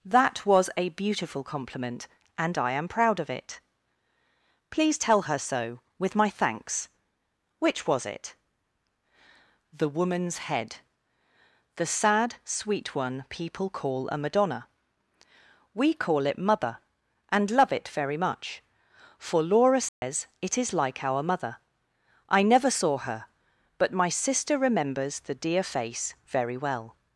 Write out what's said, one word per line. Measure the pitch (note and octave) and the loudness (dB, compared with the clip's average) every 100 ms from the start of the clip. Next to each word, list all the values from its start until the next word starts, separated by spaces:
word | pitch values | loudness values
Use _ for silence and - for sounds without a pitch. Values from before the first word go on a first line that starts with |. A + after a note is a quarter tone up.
"That | F#3+ A#3+ C4 - G3+ | 4 4 4 0 6
was | F#3+ F#3 - | 6 6 -2
a | F3+ | -4
beautiful | D#3+ G3+ G3+ E3+ C#3+ | -2 -2 -2 -4 -6
compliment, | C3 D3 B2 C3 A#2+ B2 - _ _ | -6 -6 -6 -6 -6 -8 -12 _ _
and | - E3 E3+ | -4 -2 0
I | B2 | 0
am | C3+ E3+ | -2 -4
proud | A3 A3+ F#3 | 2 2 2
of | C#3+ | -4
it. | B2+ - - _ _ _ _ _ _ _ _ _ _ _ | -8 -10 -20 _ _ _ _ _ _ _ _ _ _ _
Please | - D#4 D4 | 0 0 0
tell | - G#3 | 4 2
her | E3 C#3+ | 2 -4
so, | - B2+ A#2 A#2+ _ _ | -2 -4 -4 -8 _ _
with | F#3 | -2
my | G#3 G#3 | 2 0
thanks. | - D#3 A2 - - - _ _ _ _ _ _ _ | 2 -2 -2 -8 -8 -8 _ _ _ _ _ _ _
Which | D#4+ - | -2 0
was | - C3+ G#2 | -2 -2 -2
it?" | - - - _ _ _ _ _ _ _ _ - _ _ _ _ | -10 -14 -18 _ _ _ _ _ _ _ _ -20 _ _ _ _
"The | D3 D#3 | -4 -2
woman's | D3 F3+ F3+ F3+ - - | 0 0 0 -2 -6 -2
head, | C3+ A2 - _ _ _ _ _ _ _ _ _ | -2 -2 -12 _ _ _ _ _ _ _ _ _
the | - | -6
sad, | E3 - G#3+ G#3 A#3+ - | -2 2 4 4 0 -4
sweet | - - G#3+ G3 - | -8 -6 -2 -4 -2
one | D3 B2+ C3 C3+ | -4 -4 -6 -10
people | - E3 - G3 | -10 -10 -6 -6
call | - C#3 C3 C3 | -4 -4 -4 -4
a | D3+ | -4
Madonna. | D3 G3 G3 A#2+ - _ _ _ _ _ _ _ _ _ _ | 0 2 0 -2 -10 _ _ _ _ _ _ _ _ _ _
We | G3+ D4 | 0 0
call | D#4+ - D3 | 2 0 2
it | C#3 - | 0 0
Mother, | F#3+ G#3+ - - _ _ _ _ _ | 0 2 0 -6 _ _ _ _ _
and | G3+ G3+ | 0 4
love | B3 C4 | 4 4
it | C3 - | 2 -4
very | - C#3 D3+ | -4 -2 0
much, | F3+ - - - _ _ _ _ - _ | -2 -4 -10 -14 _ _ _ _ -20 _
for | - E3+ | 0 0
Laura | E3 G#3+ B3+ C4 | 4 4 6 4
says | - _ B2+ D3 - _ | 0 _ -8 -6 -10 _
it | F#3 - | -4 -2
is | B3 | -2
like | E3+ C3+ - | 0 0 -2
our | C3+ C3+ | -2 0
mother. | D#3+ F3+ A#2 A#2+ _ _ _ _ _ _ _ | 0 -2 -4 -10 _ _ _ _ _ _ _
I | G3 | 4
never | G#3 B3 C4 | 6 6 4
saw | - E3+ C#3 | 2 2 0
her, | C3 A2 - _ _ _ _ _ | -2 -8 -10 _ _ _ _ _
but | - | 0
my | F#3 F3 | 2 0
sister | - - C4 - C#4+ | 0 -2 -2 0 0
remembers | C4 G3+ C#3+ C3+ C3+ - | 2 2 0 -2 -4 -6
the | - | -8
dear | C3+ E3 F3 | -6 0 0
face | F#3 C3+ A#2 A#2+ - - _ | 0 -4 -4 -6 -8 -10 _
very | C3+ A#2+ B2+ | -2 -2 -4
well." | C#3+ B2 A2+ _ _ | -4 -4 -8 _ _